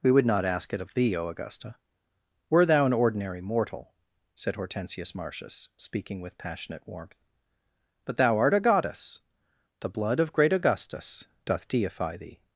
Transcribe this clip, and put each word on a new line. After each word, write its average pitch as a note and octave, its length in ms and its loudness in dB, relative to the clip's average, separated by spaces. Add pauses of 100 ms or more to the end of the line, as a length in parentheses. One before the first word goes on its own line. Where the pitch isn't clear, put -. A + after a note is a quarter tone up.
"We C3 80 6
would C3 140 6
not G#2 200 2
ask F2+ 280 -2
it G2 80 -4
of F2+ 120 -10
thee, A#2+ 220 2
O E2+ 120 -2
Augusta! - 480 -8 (760)
were E3+ 160 6
thou D3 220 4
an B2+ 60 2
ordinary G#2+ 460 0
mortal," G#2 540 -4 (400)
said - 220 -4
Hortensius F#2 580 -6
Martius, - 640 -8
speaking G2 440 -6
with F2 180 -12
passionate - 480 -10
warmth, E2+ 340 -14 (840)
"but B2 120 -6
thou A#2 220 6
art C#3 160 4
a G#3 40 4
goddess; G3 640 0 (600)
the G#2 80 -6
blood G#2+ 300 -2
of D#3+ 140 0
great D#3 200 4
Augustus - 760 -2 (180)
doth F2+ 220 -2
deify F#2 500 -2
thee." E2 240 -18 (140)